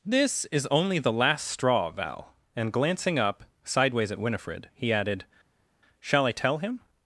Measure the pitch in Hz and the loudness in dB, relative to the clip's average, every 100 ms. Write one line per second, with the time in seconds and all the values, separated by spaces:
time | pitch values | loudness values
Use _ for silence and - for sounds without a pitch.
0 | 196 262 277 - - 147 131 143 190 180 | 0 2 2 -2 -2 -4 2 2 2 0
1 | 127 113 127 151 - - 127 120 85 95 | 0 2 2 0 -6 0 2 2 0 -4
2 | 82 - - _ _ - 113 120 147 180 | -8 -8 -16 _ _ -4 -2 0 0 0
3 | 185 151 104 - - _ - - 135 120 | 0 2 0 -2 -16 _ -2 2 2 2
4 | 104 101 113 107 - 82 - _ 120 107 | -2 -2 -4 -4 -6 -12 -14 _ 0 0
5 | 101 95 - _ _ _ _ _ _ _ | 0 -4 -8 _ _ _ _ _ _ _
6 | - 143 131 - 131 151 202 254 _ _ | 0 2 2 0 0 0 -4 -8 _ _